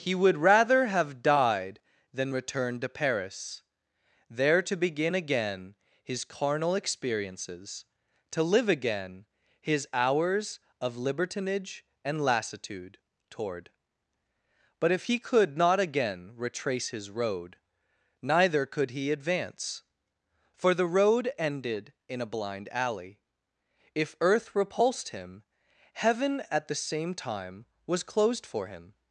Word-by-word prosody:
He 185 +1 -1
would 185 0 +5
rather 230 - +7
have 165 - 0
died 120 -10 +3 0.3
than 130 +1 -3
return 130 -2 -3
to - - -3
Paris, - - -3 0.7
there 145 +9 +4
to 190 +1 -3
begin 165 -1 0
again 105 - -2 0.3
his 125 -2 -4
carnal 155 +6 -1
experiences, 100 - -5 0.5
to 160 - 0
live 215 +6 +4
again 100 - -1 0.4
his 150 -2 -1
hours 170 +12 +1 0.2
of 125 -1 -3
libertinage 190 - -3 0.2
and 145 +1 -2
lassitude; 105 -6 -2 0.3
toward - - -8 1.1
but 165 +2 +3
if 185 - -1
he 240 0 +2
could 215 - +3
not 175 +3 +5
again 135 - -1
retrace 120 +1 -3
his 105 -5 -9
road, 100 -5 -4 0.6
neither 150 0 +4
could 135 -1 -2
he 140 +2 -3
advance, 160 +4 -3 0.7
for 180 0 +3
the 180 0 +2
road 210 +8 +4
ended 130 -6 -3 0.2
in 125 -1 -7
a 120 - -4
blind 100 -2 -7
alley. 110 -6 -4 0.8
If 155 0 -1
earth 210 +7 +3
repulsed 230 +6 +1
him, 95 0 -13 0.5
heaven 270 +5 +1
at 150 0 0
the 150 - -4
same 160 +4 -3
time 105 - -8 0.2
was 180 +2 0
closed 220 +5 +1
for - - -6
him. 85 +4 -17
145 Hz, 125 wpm, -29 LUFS, 115-185 Hz, 1.1 s, rather